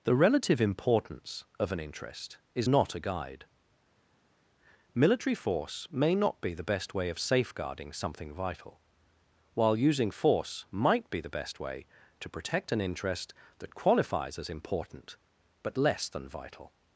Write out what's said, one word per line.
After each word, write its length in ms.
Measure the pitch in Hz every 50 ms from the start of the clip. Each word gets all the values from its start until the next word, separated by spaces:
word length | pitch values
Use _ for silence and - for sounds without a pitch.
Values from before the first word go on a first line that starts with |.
| _
The 120 | - 127
relative 440 | 131 160 208 269 285 - - 160 117
importance 840 | 113 101 95 - - 127 117 107 - - - - _ - - - - _ _ -
of 120 | 101 90
an 80 | 95 85
interest 600 | 78 73 71 - - 60 69 - - - - - _ _ _
is 120 | 127 117
not 300 | 123 135 139 104 - -
a 60 | 87
guide: 460 | - 101 92 85 69 65 67 67 - _ _ _ _ _ _ _ _ _ _ _ _ _ _ _ _ _ _ _ _ _ _ _ _ - - _ _ _ _
Military 400 | 120 139 185 240 226 - 269 240
force 540 | - - 110 90 78 76 - - - - -
may 240 | - 127 143 160 180
not 260 | 202 208 - - _
be 140 | - 95 85
the 180 | 82 82 107
best 220 | 104 92 - - -
way 160 | 98 90 87
of 80 | 82
safeguarding 760 | - - - 131 127 120 - - - 78 69 67 - 73 71
something 400 | 69 - - 87 78 - 82 76
vital, 480 | 73 87 95 92 87 - - - - _ _ _ _ _ _ _ _ _ _ _ _ _ _ _ _
while 200 | 120 113 110 110
using 360 | 107 127 156 151 139 120 101
force 540 | - - - 156 117 85 - - - - - _
might 400 | - 95 117 156 214 247 - _
be 100 | - 85
the 160 | 76 78 -
best 240 | 76 69 - - -
way 260 | 76 67 65 67 - _ - - - _ _ _
to 100 | - -
protect 420 | - 82 - - - 185 - -
an 80 | 127 110
interest 540 | 98 92 87 - - 95 90 - - - - - - - _
that 160 | _ - - -
qualifies 640 | - - 180 233 247 147 - - 80 65 69 76
as 120 | - 76 -
important 680 | 82 78 - - 98 85 76 _ - 67 - - - _ _ _ _ _ _ _ _ _ -
but 140 | 113 -
less 300 | 131 139 147 - - -
than 200 | - - 76 67
vital. 440 | 67 - 73 65 - - - 73 - _ _ _ _ _